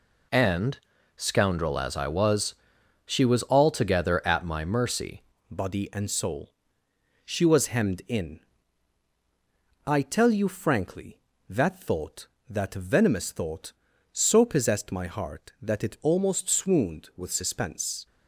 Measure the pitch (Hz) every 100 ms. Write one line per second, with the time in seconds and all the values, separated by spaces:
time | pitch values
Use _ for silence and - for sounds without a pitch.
0 | _ _ _ 123 113 87 117 - _ _
1 | _ - - - 98 87 80 67 65 76
2 | 69 82 107 104 - - _ _ _ _
3 | - - 127 120 - 135 156 - 104 90
4 | 82 87 87 82 85 78 80 117 123 -
5 | - 101 _ _ _ 90 95 101 98 101
6 | 101 - 101 73 - _ _ _ _ _
7 | _ _ - - 170 156 - 123 101 92
8 | - 117 80 78 _ _ _ _ _ _
9 | _ _ _ _ _ _ _ _ - 147
10 | 139 - 240 208 202 - - 120 90 92
11 | 71 - _ _ _ 98 160 - - 87
12 | 76 - - _ _ 101 95 98 92 143
13 | 220 92 - - 82 78 - _ _ _
14 | _ - - 214 240 151 120 104 - 92
15 | 87 107 78 - - _ 107 107 110 -
16 | 151 180 196 185 - - - 175 95 76
17 | - - 90 - 92 - 95 - - -
18 | - _